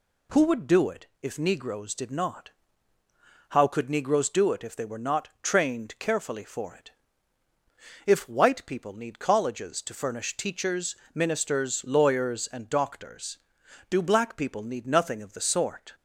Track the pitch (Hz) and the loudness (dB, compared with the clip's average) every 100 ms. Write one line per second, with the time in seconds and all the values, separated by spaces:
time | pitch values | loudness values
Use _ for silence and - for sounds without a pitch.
0 | _ _ _ 285 311 285 135 180 117 - | _ _ _ 4 4 2 4 4 4 -4
1 | - _ 135 - 165 180 120 104 104 - | -18 _ -10 -2 0 0 -4 -8 -8 -8
2 | 120 143 180 - - _ _ _ _ _ | -6 -4 -6 -8 -20 _ _ _ _ _
3 | _ _ _ _ _ 143 143 156 127 147 | _ _ _ _ _ 4 4 2 -2 -4
4 | 131 147 135 185 196 104 113 - 110 110 | 0 0 2 0 0 0 -8 -10 -8 -6
5 | 123 151 - _ - 196 143 120 110 - | -2 -2 -4 _ 0 2 2 -2 -10 -6
6 | - 220 - 110 95 - 95 - - _ | -2 -2 -2 -10 -8 -8 -8 -12 -20 _
7 | _ _ _ _ _ _ _ _ - - | _ _ _ _ _ _ _ _ -20 -8
8 | - 196 - 117 220 262 - 127 104 101 | 2 2 2 4 4 4 -8 -10 -10 -12
9 | 117 107 - 214 151 - 95 - - - | -14 -6 2 2 2 -6 -10 -10 -12 -6
10 | 139 120 - - 202 180 185 180 175 - | -6 -4 -8 -6 -8 -4 -4 -2 -6 -10
11 | _ 151 165 156 - 139 131 - 123 143 | _ -2 -2 -2 0 -2 -2 -6 2 4
12 | 147 131 127 120 - 127 107 143 139 - | 6 4 -2 -4 -8 -10 -2 -2 -2 -6
13 | - - - - _ _ _ - _ 180 | -18 -14 -14 -14 _ _ _ -20 _ 0
14 | 175 220 226 - 135 107 113 123 120 156 | 4 4 4 -4 -6 -6 -8 -8 2 2
15 | 170 110 104 - - 180 135 - - - | 2 -8 -8 -6 -2 0 -2 -4 -20 -20